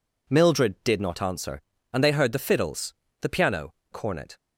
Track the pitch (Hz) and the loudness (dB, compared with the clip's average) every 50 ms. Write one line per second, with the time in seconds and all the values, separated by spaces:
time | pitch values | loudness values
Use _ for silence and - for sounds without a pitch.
0 | _ _ _ _ _ _ 131 151 170 170 147 143 131 107 92 _ _ 127 110 95 | _ _ _ _ _ _ 4 6 6 6 6 4 2 0 0 _ _ 0 0 0
1 | 104 90 85 - 101 92 90 82 - - 67 - _ _ _ _ _ _ - 127 | 0 -4 -4 -4 -4 -4 -4 -6 -8 -10 -10 -10 _ _ _ _ _ _ -2 2
2 | 139 147 143 147 143 120 110 135 - - 208 135 95 78 64 - - - _ _ | 2 2 2 2 0 0 0 -4 0 0 0 0 0 -4 -4 -8 -10 -10 _ _
3 | _ _ _ _ - 139 - - 180 143 104 80 73 - _ _ _ _ - - | _ _ _ _ -8 -6 0 0 0 0 0 -2 -6 -10 _ _ _ _ -14 -8
4 | - 110 92 76 62 - - _ _ _ _ | -6 -6 -6 -6 -10 -14 -20 _ _ _ _